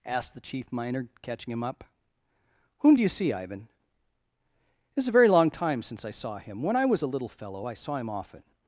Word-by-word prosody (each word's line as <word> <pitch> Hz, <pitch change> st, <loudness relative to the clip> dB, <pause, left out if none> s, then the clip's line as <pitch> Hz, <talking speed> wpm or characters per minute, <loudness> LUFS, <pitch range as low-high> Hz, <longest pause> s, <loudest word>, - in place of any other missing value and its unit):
asked 125 Hz, -1 st, -4 dB
the -, -, -17 dB
chief 130 Hz, -2 st, -9 dB
miner, 125 Hz, 0 st, -5 dB
catching 120 Hz, 0 st, -9 dB
him 115 Hz, 0 st, -5 dB
up. 125 Hz, +2 st, -7 dB, 1.0 s
"Whom 295 Hz, +1 st, +9 dB
do 255 Hz, -, +4 dB
you 195 Hz, -, +3 dB
see, 180 Hz, -7 st, 0 dB
Ivan?" 100 Hz, +2 st, -9 dB, 1.3 s
"It -, -, +2 dB
is 260 Hz, -, -2 dB
a -, -, -1 dB
very 240 Hz, -1 st, +9 dB
long 165 Hz, -5 st, +7 dB
time 150 Hz, -7 st, -2 dB
since 110 Hz, 0 st, -10 dB
I -, -, -7 dB
saw 105 Hz, 0 st, -8 dB
Him. 105 Hz, +3 st, -12 dB
When 215 Hz, +9 st, +1 dB
I 265 Hz, +1 st, +4 dB
was 215 Hz, -10 st, +2 dB
a -, -, +1 dB
little 130 Hz, -3 st, -5 dB
fellow, 100 Hz, 0 st, -12 dB
I 120 Hz, -2 st, -6 dB
saw 145 Hz, +4 st, -6 dB
him 120 Hz, -4 st, -5 dB
often. 100 Hz, -4 st, -10 dB
125 Hz, 220 wpm, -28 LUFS, 110-170 Hz, 1.3 s, Whom